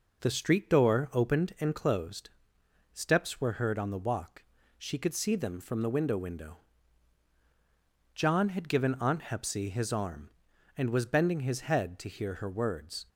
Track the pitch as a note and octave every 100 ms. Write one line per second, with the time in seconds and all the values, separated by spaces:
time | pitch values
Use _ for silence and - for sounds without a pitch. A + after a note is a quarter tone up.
0 | _ _ C3 - - F#3 - D#3 A#2+ A2+
1 | C#3+ B2 A#2+ D3 F3+ - D3+ D#3 D3+ G2+
2 | E2 G2+ - _ _ _ _ _ _ -
3 | - E3+ - - B2+ G#2 A2+ G#2+ G2+ G2
4 | G2+ A2+ D#2+ - _ _ _ _ - C#3+
5 | E3+ - - G#3+ A#2+ F2+ - A2+ A2+ C3+
6 | D#3 G2+ F2+ E2+ D#2 E2 _ _ _ _
7 | _ _ _ _ _ _ _ _ _ _
8 | _ - D#3 E3+ G3+ F#3 E3 C#3 C3 C3
9 | B2 D#3+ - A2 - G#2 G2+ G#2 A2+ A2+
10 | G2 D2+ D2+ _ _ _ _ - B2+ B2
11 | A#2 D3+ F3 E3 C3 B2+ - D3+ F2+ F2+
12 | G#2 - G#2 F2+ G2+ F#2+ A#2 D#2+ D#2 -
13 | -